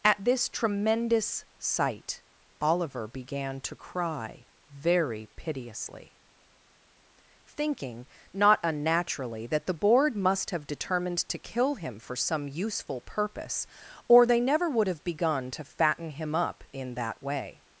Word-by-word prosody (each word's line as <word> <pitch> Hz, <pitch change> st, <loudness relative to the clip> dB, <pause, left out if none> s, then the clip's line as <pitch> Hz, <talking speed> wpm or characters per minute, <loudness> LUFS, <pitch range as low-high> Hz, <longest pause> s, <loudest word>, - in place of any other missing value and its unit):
At 210 Hz, -1 st, +5 dB
this 250 Hz, 0 st, +3 dB
tremendous 225 Hz, +1 st, +1 dB
sight, -, -, -1 dB, 0.4 s
Oliver 150 Hz, -7 st, 0 dB
began 135 Hz, +2 st, -6 dB
to -, -, -5 dB
cry 160 Hz, -10 st, -5 dB, 0.2 s
very 145 Hz, -6 st, 0 dB
piteously: 130 Hz, -8 st, -8 dB, 1.3 s
thinking, 135 Hz, -, -4 dB, 0.3 s
not 205 Hz, +2 st, +7 dB
unnaturally, 150 Hz, -7 st, 0 dB
that 150 Hz, +5 st, -1 dB
the 185 Hz, -, 0 dB
board 240 Hz, -, +5 dB
must 190 Hz, -1 st, +2 dB
have 170 Hz, -5 st, -4 dB
determined 175 Hz, +4 st, -2 dB
to -, -, -1 dB
kill 255 Hz, +5 st, 0 dB
him 130 Hz, -, -8 dB
for 125 Hz, +2 st, -9 dB
some 145 Hz, +3 st, 0 dB
useful 150 Hz, -, -4 dB
purpose, 210 Hz, -, -3 dB, 0.4 s
or 240 Hz, 0 st, +11 dB
they 240 Hz, 0 st, +4 dB
never 305 Hz, +7 st, +2 dB
would 220 Hz, -5 st, +3 dB
have 175 Hz, -5 st, -3 dB
begun 155 Hz, -6 st, -1 dB
to 155 Hz, -, -6 dB
fatten 155 Hz, +3 st, +1 dB
him 155 Hz, +1 st, -6 dB
up 175 Hz, +2 st, -1 dB
in 130 Hz, -2 st, -7 dB
that 115 Hz, -2 st, -4 dB
way. 140 Hz, 0 st, -5 dB
165 Hz, 130 wpm, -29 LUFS, 135-210 Hz, 1.3 s, or